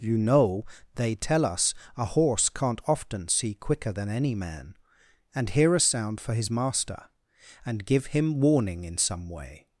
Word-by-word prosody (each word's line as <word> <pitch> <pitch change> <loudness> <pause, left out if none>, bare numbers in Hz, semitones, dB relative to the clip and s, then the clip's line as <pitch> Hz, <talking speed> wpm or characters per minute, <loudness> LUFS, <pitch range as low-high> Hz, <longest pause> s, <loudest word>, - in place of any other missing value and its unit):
You 115 0 -1
know, 110 -3 +3 0.3
they 115 -2 -1
tell 155 +8 +1
us 85 - +2 0.2
a - - -3
horse 120 -10 +3
can't 120 -4 -3
often 110 - -2
see 110 +4 +2
quicker 110 +1 -4
than 100 +1 -6
any 125 +5 -1
man, 85 - -10 0.6
and 125 -5 -3
hear 155 - +4
a - - +3
sound 110 -7 +2
for 115 - -6
his 110 -2 -2
master, 125 +3 -2 0.5
and 110 -5 -7
give 135 +4 +1
him 150 -1 0
warning 115 - +2
in 85 0 -11
some 85 -1 0
way. 75 -3 -15
115 Hz, 170 wpm, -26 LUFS, 100-135 Hz, 0.6 s, hear